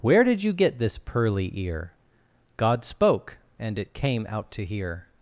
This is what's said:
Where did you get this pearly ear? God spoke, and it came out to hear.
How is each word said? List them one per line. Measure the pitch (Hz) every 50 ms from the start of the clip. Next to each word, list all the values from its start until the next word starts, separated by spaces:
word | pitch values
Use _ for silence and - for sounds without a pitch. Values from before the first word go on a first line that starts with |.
Where | - 117 160 220 247
did | 254 240 196 196
you | 214
get | 196 175 190 156 - 120
this | 117 107 -
pearly | - - - - 120 117 110 101 98 95 90
ear? | - 98 92 90 82 80 82 85 _ _ _ _ _ _ _ _ _ _ _ _ _
God | - 113 110 120 120 117
spoke, | - - _ 208 214 135 95 - - - - _ _ _ -
and | 117 110 104 101
it | 95 - _
came | - 139 139 127 113 107 -
out | 107 107 98 -
to | - - 101
hear. | 85 107 101 95 87 85 87 - _ _ _